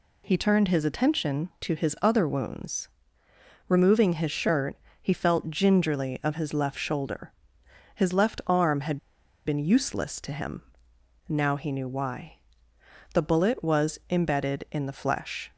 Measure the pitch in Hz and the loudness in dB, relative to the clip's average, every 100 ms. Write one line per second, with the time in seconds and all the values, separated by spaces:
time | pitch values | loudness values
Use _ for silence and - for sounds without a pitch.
0 | _ _ - 185 208 208 190 175 151 - | _ _ 0 2 4 4 4 4 2 2
1 | 269 311 151 139 175 _ - 156 160 - | 0 2 -2 -2 -4 _ -6 -2 -2 0
2 | 214 226 156 135 120 - - - - _ | 2 2 0 -2 -4 -8 -10 -10 -12 _
3 | _ _ _ _ - - _ 180 185 214 | _ _ _ _ -20 -20 _ 4 6 6
4 | 202 156 160 - - 156 135 - _ _ | 4 2 -4 -2 0 0 -2 -8 _ _
5 | - 180 175 170 160 151 196 190 156 143 | -2 0 2 2 -2 0 4 4 2 -2
6 | 135 127 151 156 151 147 143 - - 147 | -4 -4 -4 -2 -4 -2 -2 -4 -4 -4
7 | 139 - - _ _ _ _ - - - | -4 -8 -10 _ _ _ _ -20 -20 -2
8 | 185 180 220 - - 180 170 143 143 147 | 0 2 2 0 0 2 2 0 -2 -6
9 | _ _ _ _ - 147 147 254 - 101 | _ _ _ _ -4 -2 2 2 2 -4
10 | 78 - - 147 - - - _ _ _ | -6 -8 -10 -8 -8 -10 -16 _ _ _
11 | _ _ - 151 143 143 147 135 131 135 | _ _ -4 -2 0 -2 -4 -6 -6 -4
12 | 135 123 160 - _ _ _ _ _ - | -6 -6 -14 -20 _ _ _ _ _ -20
13 | - 175 156 165 175 170 160 151 156 - | -4 -2 2 2 2 0 0 2 0 -4
14 | _ 180 160 143 143 143 - 151 139 - | _ -2 0 0 -2 -6 -6 -6 -6 -4
15 | 135 135 - - - | -2 -2 -4 -12 -12